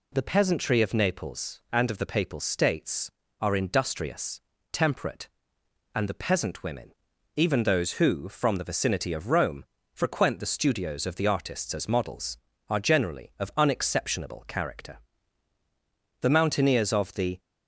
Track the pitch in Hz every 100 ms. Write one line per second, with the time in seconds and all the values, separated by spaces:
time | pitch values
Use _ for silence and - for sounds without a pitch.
0 | _ 135 - 190 190 170 - 120 110 110
1 | 98 - 73 62 - - _ 120 120 101
2 | - 110 92 78 - - 139 82 - -
3 | - _ _ _ 104 98 95 131 131 -
4 | 73 - - - _ _ _ - 156 135
5 | 85 - - _ _ _ _ _ _ 110
6 | 104 - - 180 101 - 87 69 58 _
7 | _ _ _ - 165 135 107 92 87 -
8 | 165 78 85 - 117 95 87 85 131 98
9 | 92 80 98 165 120 71 - _ _ -
10 | 165 - 170 95 - - 147 113 85 73
11 | 92 87 101 98 - 73 - 80 - 120
12 | - - - - _ _ _ 104 104 156
13 | 95 69 - _ 98 - 151 127 - -
14 | - - 78 - - 95 76 - - -
15 | _ _ _ _ _ _ _ _ _ _
16 | _ _ 131 156 160 - 139 123 107 107
17 | 98 - 92 92 _ _